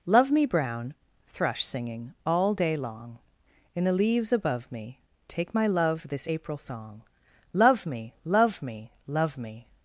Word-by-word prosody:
Love 245 +8 +6
Me 300 0 +4
Brown 130 - -2 0.3
thrush - - -1
singing 120 0 -1
all 180 +6 +2
day 170 -5 +1
long 120 -3 -9 0.6
In 175 - -1
the 185 0 +2
leaves 225 +4 +2
above 130 - -1
me, 120 +2 -11 0.3
Take 170 +4 -5
my 220 -1 +2
love 165 -4 +1
this 140 +1 -3
April 160 -2 -5
song, 110 -5 -8 0.5
"Love 225 0 +6
me, 120 -6 -8
love 210 +3 +3
me, 115 -3 -10 0.2
love 155 -1 -1
me!" 115 -1 -12
155 Hz, 150 wpm, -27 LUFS, 120-195 Hz, 0.6 s, Love